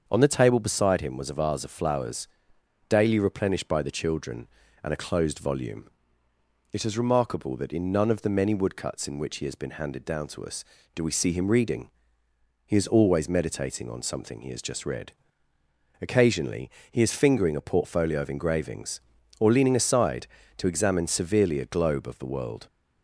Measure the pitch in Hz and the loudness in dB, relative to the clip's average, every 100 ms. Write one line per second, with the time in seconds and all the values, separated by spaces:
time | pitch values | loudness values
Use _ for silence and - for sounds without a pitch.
0 | _ 104 143 - 123 123 110 - 101 90 | _ 4 4 6 6 6 0 2 2 2
1 | 73 64 69 71 78 71 - - 80 71 | 0 -6 -8 -2 -2 -2 -8 -4 -2 -2
2 | 60 60 - _ _ _ _ _ _ 107 | -4 -10 -14 _ _ _ _ _ _ 4
3 | 113 110 101 - 98 95 - 78 71 - | 4 4 2 0 -2 -2 0 -2 -2 -4
4 | 82 80 - 58 60 _ _ _ - 76 | -2 -4 -6 -12 -14 _ _ _ -8 -6
5 | - 90 80 73 71 69 60 52 57 _ | -2 0 0 -2 -4 -4 -6 -12 -18 _
6 | _ _ _ _ _ _ _ 107 113 104 | _ _ _ _ _ _ _ -4 -4 -2
7 | 120 123 117 82 67 64 65 80 90 101 | 2 2 2 -4 -6 -6 -6 -4 0 2
8 | 110 107 104 98 101 104 92 - - - | 2 2 0 2 2 2 -2 -2 -8 -8
9 | - 71 73 - 71 69 67 - 73 65 | -10 -8 -8 -6 -8 -8 -12 -8 -8 -8
10 | 64 78 73 - - - - _ _ - | -6 -6 -6 -10 -12 -12 -14 _ _ -6
11 | 80 - - 87 95 117 117 62 - _ | -4 0 0 0 2 2 2 -4 -8 _
12 | _ _ _ _ _ _ _ 104 - 113 | _ _ _ _ _ _ _ 0 4 4
13 | 104 85 76 90 78 - 67 - 58 60 | 6 4 2 -2 -2 -4 -8 -8 -12 -8
14 | - 67 - 57 64 62 - - - 62 | -8 -8 -10 -12 -10 -10 -10 -8 -6 -8
15 | - _ _ _ _ _ _ _ _ _ | -10 _ _ _ _ _ _ _ _ _
16 | - 127 123 92 67 53 64 - - 123 | 0 6 6 4 -4 -6 -10 -16 -6 2
17 | 110 - 143 131 87 73 - 107 - 87 | 2 4 4 6 2 0 0 -2 0 -2
18 | 82 73 69 71 82 80 73 52 - - | 0 -2 -4 -4 -2 -2 -4 -10 -10 -14
19 | _ _ _ _ 110 123 131 127 - 123 | _ _ _ _ 4 6 4 2 2 2
20 | 82 60 - - _ - 92 82 101 92 | 2 -2 -12 -20 _ -4 -4 0 0 0
21 | 85 - 85 107 95 71 64 87 82 71 | 0 -2 0 2 2 0 -4 0 0 0
22 | 62 - 67 67 60 57 - _ _ _ | -6 -10 -8 -6 -8 -10 -16 _ _ _